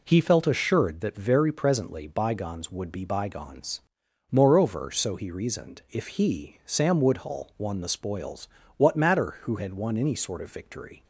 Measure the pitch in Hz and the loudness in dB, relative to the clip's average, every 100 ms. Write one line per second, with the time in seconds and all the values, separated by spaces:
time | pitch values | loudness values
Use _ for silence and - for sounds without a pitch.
0 | - 165 - 170 160 123 - 185 95 82 | 6 4 6 4 4 -2 2 2 2 -2
1 | 107 101 98 131 156 151 139 127 92 82 | -8 -4 2 4 2 0 2 2 -2 -10
2 | 76 90 110 110 87 85 82 90 87 92 | -6 -2 -2 -2 -6 -8 -8 -8 -6 -8
3 | 92 98 101 80 69 65 - - _ _ | -4 -4 -4 -8 -14 -14 -12 -12 _ _
4 | _ _ _ 127 139 165 156 85 67 - | _ _ _ 6 6 6 4 -2 -6 -4
5 | 113 90 95 87 120 - 64 - _ - | -4 -4 -6 -6 -6 -6 -10 -20 _ -8
6 | - - 202 85 - _ - - 156 170 | -6 -2 0 0 -8 _ -6 0 2 4
7 | 131 127 139 139 - - 104 98 87 - | 4 2 -4 -10 -12 -8 -6 -4 -4 -4
8 | 101 101 71 78 - _ _ _ 143 156 | -4 -6 -6 -10 -16 _ _ _ 4 4
9 | 160 180 87 - - 101 95 95 110 110 | 2 2 0 -6 -6 -4 -6 -4 -2 0
10 | 147 135 - 85 - - - - - - | -2 -2 -6 -8 -8 -12 -14 -14 -14 -16